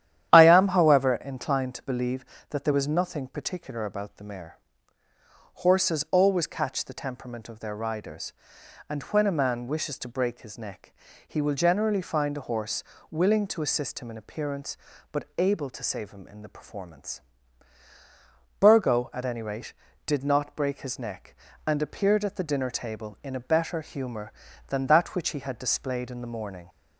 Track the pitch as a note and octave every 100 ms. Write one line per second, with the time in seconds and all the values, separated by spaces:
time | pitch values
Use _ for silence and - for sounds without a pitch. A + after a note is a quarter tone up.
0 | _ _ _ E3 E3 F3 G3 F#3 D#3+ C#3+
1 | C3 B2 - C3 - C3+ C3 B2+ - B2
2 | B2 C3 - - _ C#3+ - C#3+ C#3 D#3+
3 | F#3 D3+ C3 - - F3+ - A#2 G#2+ G2+
4 | G2+ - G#2 G2 E2 - _ _ _ _
5 | _ _ _ - _ - F3+ F#3+ - D#3
6 | - F3+ G3 F#3 D#3 - C3+ - - -
7 | C3+ B2 B2+ A#2+ A2 G#2+ A2 G#2 A2+ A2
8 | F#2 D#2+ - _ _ - - - - D3+
9 | - G#3 G#3 D#3+ C3 A#2+ B2 D#3 - C#3
10 | B2+ B2+ B2 A#2 G#2+ - G#2+ F#2+ - _
11 | - - _ D#3 D3 C#3 E3+ F#3+ A3 G#3
12 | - D#3 D3 C#3+ - A2+ - - - -
13 | - D#3 F#3 G#3+ G3+ - D3 - C#3 -
14 | A#2+ A2 - - D3 C#3+ C#3 - - -
15 | _ D3 - - F#3 G3 C#3 - D#3 B2
16 | G#2 G2+ - G#2+ G#2 - - G#2 F2+ E2+
17 | - - _ _ _ _ _ _ - -
18 | - - _ _ _ _ G3+ A3 D3+ A#2+
19 | B2 C3 B2 A#2+ A2 G#2+ - - _ _
20 | - C#3+ C#3+ C#3+ C#3+ - C#3+ C#3 C3+ -
21 | A2+ F#2 - _ - - - D3+ D3 -
22 | G3+ G#3 G3+ - D#3+ C#3 C3 - A#2 A2
23 | G#2+ - C3+ C3 - D#3+ D#3+ E3 - C#3
24 | B2+ A2+ G#2 - - - - C3+ C3 D#3
25 | - F3+ - C#3+ - B2+ B2+ - C3 B2+
26 | B2 B2 A#2+ A#2 G#2 F#2 F2 _ _